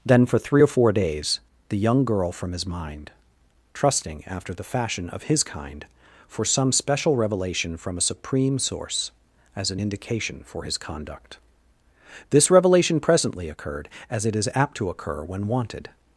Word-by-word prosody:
Then 125 -1 +7
for 120 -2 +1
three 145 +4 +5
or 145 - +10
four 120 -5 +4
days 75 -5 -1 0.3
the 105 - -2
young 115 +6 +3
girl 95 -6 -1
from 90 -1 -8
his 90 +2 -4
mind, 75 -5 -10 0.6
trusting 75 -2 0
after 95 0 -9
the - - -12
fashion 110 -9 -4
of - - -11
his 155 0 +3
kind 75 +1 -13 0.4
for 110 - -5
some 130 +1 +3
special 140 +3 +2
revelation 95 -7 -2
from 90 +1 -8
a 85 -1 +4
supreme 135 0 -1
source - - -2 0.4
as 95 0 -2
an 95 +1 -6
indication 105 +2 -5
for - - -11
his - - -3
conduct. - - -13 0.9
This 145 +3 +7
revelation 180 -3 +6
presently 130 - +1
occurred, 75 -1 -10 0.2
as 115 -2 -3
it 110 - 0
is 105 -1 0
apt 140 +2 +1
to - - -3
occur 75 +1 -8
when 95 +4 -6
wanted. 120 -2 -4
105 Hz, 165 wpm, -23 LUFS, 90-130 Hz, 0.9 s, or